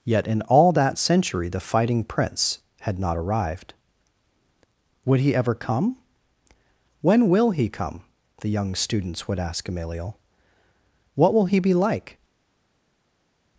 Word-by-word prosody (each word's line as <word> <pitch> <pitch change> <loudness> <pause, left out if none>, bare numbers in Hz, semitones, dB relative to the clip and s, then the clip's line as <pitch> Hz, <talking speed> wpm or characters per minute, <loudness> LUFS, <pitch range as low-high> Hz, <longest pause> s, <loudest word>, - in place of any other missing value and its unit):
Yet 110 -4 0
in 110 -1 -1
all 160 +10 +7
that 140 -5 +1
century 165 - +2
the 95 - -5
Fighting 115 +3 0
Prince - - 0 0.2
had 105 -5 -5
not 85 -3 -3
arrived. 90 -1 -4 1.3
Would 130 0 +3
he 140 +1 +2
ever 125 -2 +1
come? 220 - -3 1.0
"When 230 -2 +5
will 225 +6 +4
he 125 - -1
come?" - - -9 0.4
the 105 - -5
young 100 -3 -3
students 95 -4 -1
would 100 -2 -4
ask 85 0 -5
Gamaliel." 85 +2 -8 1.0
What 170 +9 +5
will 220 -4 +4
he 195 +2 +2
be 190 0 +2
like 190 +5 -1
115 Hz, 135 wpm, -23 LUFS, -, 1.3 s, all